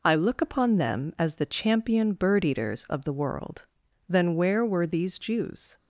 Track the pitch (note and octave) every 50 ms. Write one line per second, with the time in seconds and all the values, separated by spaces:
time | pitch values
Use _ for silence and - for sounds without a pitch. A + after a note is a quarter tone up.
0 | _ E3+ D#3 D#3 E3+ A3 B3+ - D#4+ - - C4+ B3 A#3+ A3 F#3 C#3 A2+ A2 A2
1 | C#3 D#3+ - - E3 D#3+ D#3 - D3 - - - - A3 A3 A3+ A3+ - A3 A3+
2 | A3 G#3+ G3 - F#3 F#3+ G3+ G3+ F#3+ D3+ C3 - A2+ G#2+ G#2 A#2 - - - C#3
3 | C3+ D#3 C#3 C#3 D3 C3+ - - - - - - - _ _ _ _ _ _ _
4 | _ - F3 F#3 F3 F3 E3 E3 F3 F#3 G3+ A3 A#3+ A3+ F#3+ F3 E3+ E3 E3+ E3
5 | F3 F#3 - - - - A3+ A#3 - - - - - - - _ _